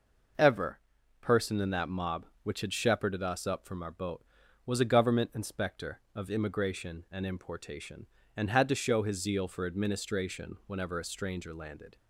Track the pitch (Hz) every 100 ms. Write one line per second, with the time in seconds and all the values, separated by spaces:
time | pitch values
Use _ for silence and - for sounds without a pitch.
0 | _ _ _ - 147 104 85 - _ _
1 | _ _ - 120 - 104 98 90 82 92
2 | 87 82 - _ 107 - 101 - 120 107
3 | 104 92 90 87 101 92 - 92 82 -
4 | 92 82 _ _ _ _ - 123 120 120
5 | 117 117 117 - 104 - 98 - 76 -
6 | _ - 95 107 101 98 98 90 90 82
7 | - 95 95 92 - 85 - 73 - -
8 | - _ _ - 104 123 135 135 - 117
9 | 107 95 98 98 92 - 90 90 104 98
10 | - 98 92 - 85 - - 98 90 85
11 | 82 - 98 92 82 80 78 71 - -